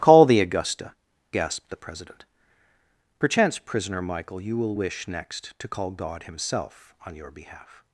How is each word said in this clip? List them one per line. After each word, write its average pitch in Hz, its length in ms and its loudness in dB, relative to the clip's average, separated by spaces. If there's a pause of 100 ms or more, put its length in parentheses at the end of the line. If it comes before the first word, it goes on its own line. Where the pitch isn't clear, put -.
"Call 160 240 10
the 120 140 6
Augusta!" 90 560 -4 (360)
gasped 82 380 -6
the - 80 -14
president. - 480 -18 (920)
"Perchance, 190 400 2
prisoner 92 420 -6
Michael, 90 400 -8
you 110 160 -6
will 113 180 -2
wish 98 340 -6
next - 520 -12
to - 80 -12
call 95 220 -6
God 82 340 -10
Himself - 680 -8 (100)
on 78 140 -14
your 73 120 -16
behalf?" - 640 -20